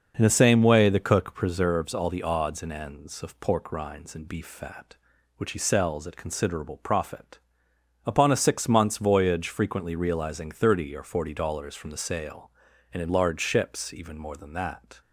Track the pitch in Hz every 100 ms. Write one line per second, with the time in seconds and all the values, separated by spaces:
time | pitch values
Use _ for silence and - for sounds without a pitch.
0 | _ - 110 - 123 117 113 113 104 95
1 | - 101 - - 92 87 90 85 80 110
2 | 87 92 82 82 76 78 82 76 73 73
3 | 78 - 98 _ - 85 - 80 76 76
4 | 80 80 80 85 - - 73 - - -
5 | _ _ _ _ - - - 107 87 76
6 | 80 - 87 - 101 82 71 71 - 101
7 | - - _ - _ _ _ _ _ _
8 | - 113 143 131 - - - 113 107 -
9 | 104 98 92 85 82 - 104 98 85 85
10 | 87 82 78 78 78 - 113 95 71 71
11 | - 90 80 76 80 76 71 - 78 76
12 | - 85 76 - - _ _ _ _ 90
13 | 82 92 87 82 - 117 95 - - 85
14 | 85 78 76 73 73 82 92 - _ -
15 | _